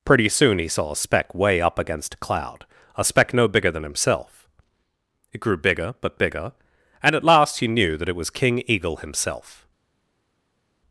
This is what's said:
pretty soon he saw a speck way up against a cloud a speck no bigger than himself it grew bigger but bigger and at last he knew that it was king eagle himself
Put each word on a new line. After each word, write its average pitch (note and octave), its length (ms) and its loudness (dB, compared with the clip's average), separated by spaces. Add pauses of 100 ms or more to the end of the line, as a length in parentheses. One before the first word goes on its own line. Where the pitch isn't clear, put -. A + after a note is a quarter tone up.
pretty A#2 240 6
soon A2 300 4
he E2 80 -4
saw D#2 240 -4
a D2+ 40 -8
speck - 400 -2
way F#2 260 2
up F2 160 2
against E2 380 -6
a - 20 -20
cloud C#2+ 480 -8 (300)
a G#2 80 -4
speck - 300 2
no A#2+ 140 4
bigger G2 240 0
than D#2+ 120 -8
himself - 640 -4 (880)
it A2+ 60 -14
grew G2+ 180 0
bigger E2+ 440 -2
but - 160 -6
bigger F2 360 -4 (500)
and D3 120 2
at C#3 80 -2
last D#3 360 4
he B2 80 0
knew G#2 300 0
that E2+ 120 -4
it F2+ 60 -4
was E2+ 140 -8
king B2 380 -2
eagle F2+ 300 -2
himself - 680 -10 (1300)